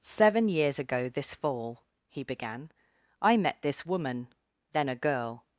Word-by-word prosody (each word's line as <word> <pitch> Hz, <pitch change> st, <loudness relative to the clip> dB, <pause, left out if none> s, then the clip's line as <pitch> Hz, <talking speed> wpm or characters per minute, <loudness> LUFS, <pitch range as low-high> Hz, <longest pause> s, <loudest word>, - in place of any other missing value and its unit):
"Seven 220 Hz, +1 st, +5 dB
years 150 Hz, -6 st, +2 dB
ago 125 Hz, -2 st, -2 dB
this 135 Hz, +2 st, -1 dB
fall," 120 Hz, -6 st, -4 dB, 0.2 s
he 140 Hz, -, -9 dB
began, 130 Hz, +3 st, -8 dB, 0.5 s
"I 220 Hz, +4 st, +7 dB
met 200 Hz, -, +1 dB
this 145 Hz, +2 st, -2 dB
woman, 130 Hz, -9 st, -3 dB, 0.4 s
then 150 Hz, -3 st, +1 dB
a 130 Hz, -, -2 dB
girl." 120 Hz, -4 st, -2 dB
140 Hz, 150 wpm, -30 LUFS, 125-160 Hz, 0.5 s, I